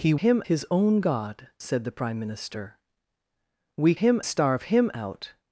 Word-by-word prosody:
'He 160 -2 +3
him 230 +4 +3
his 165 -6 -2
own 210 +4 +3
God,' 130 - -3
said 125 -4 -4
the 125 - -6
Prime 115 -3 -5
Minister. 110 -2 -9 1.0
We 165 +3 +4
him 230 +5 +3
starve 135 -5 0
him 230 +2 +3
out.' 100 -4 -10
155 Hz, 150 wpm, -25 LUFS, -, 1.0 s, We